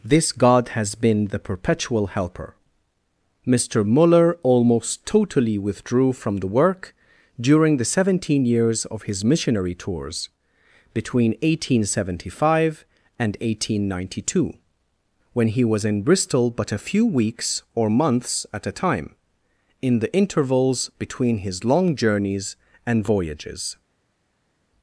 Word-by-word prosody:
This 155 Hz, +7 st, +4 dB
God 125 Hz, -2 st, +4 dB
has 110 Hz, -3 st, -3 dB
been 110 Hz, -2 st, +2 dB
the 100 Hz, -, -5 dB
perpetual 110 Hz, -, -2 dB
helper. 90 Hz, -1 st, -7 dB, 0.9 s
Mister 125 Hz, -3 st, +2 dB
Muller 170 Hz, +9 st, +5 dB
almost 120 Hz, -3 st, +2 dB
totally 140 Hz, -, +1 dB
withdrew 120 Hz, +6 st, 0 dB
from 115 Hz, -6 st, -5 dB
the 95 Hz, 0 st, -5 dB
work, 180 Hz, -, +1 dB, 0.4 s
during 150 Hz, +4 st, +5 dB
the 115 Hz, -, -2 dB
seventeen 175 Hz, -, +1 dB
years 115 Hz, -2 st, +1 dB
of 110 Hz, -1 st, -11 dB
his 100 Hz, -2 st, -5 dB
missionary 115 Hz, -, +1 dB
tours, 85 Hz, -6 st, -7 dB, 0.7 s
between 115 Hz, -3 st, 0 dB
eighteen 155 Hz, -8 st, +1 dB
seventy 95 Hz, -, -2 dB
five 160 Hz, 0 st, +1 dB, 0.4 s
and 105 Hz, -4 st, -2 dB
eighteen 110 Hz, -2 st, -2 dB
ninety 95 Hz, 0 st, -7 dB
two, -, -, 0 dB, 0.8 s
when 115 Hz, -2 st, +2 dB
he 125 Hz, +3 st, 0 dB
was 110 Hz, -2 st, 0 dB
in 105 Hz, -1 st, -1 dB
Bristol 155 Hz, -, +3 dB
but 115 Hz, -2 st, -6 dB
a 105 Hz, -1 st, -5 dB
few 210 Hz, +4 st, +1 dB
weeks 120 Hz, -, -1 dB
or 115 Hz, -2 st, 0 dB
months 120 Hz, +2 st, +1 dB
at -, -, -9 dB
a -, -, -4 dB
time, -, -, -3 dB, 0.7 s
in 125 Hz, -3 st, +1 dB
the 110 Hz, -, -4 dB
intervals 130 Hz, -9 st, +1 dB
between 120 Hz, -4 st, -2 dB
his 95 Hz, +1 st, -7 dB
long 170 Hz, +6 st, +3 dB
journeys 100 Hz, -4 st, -1 dB, 0.3 s
and 115 Hz, -3 st, 0 dB
voyages. 85 Hz, -8 st, -4 dB
115 Hz, 130 wpm, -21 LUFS, 105-140 Hz, 0.9 s, Muller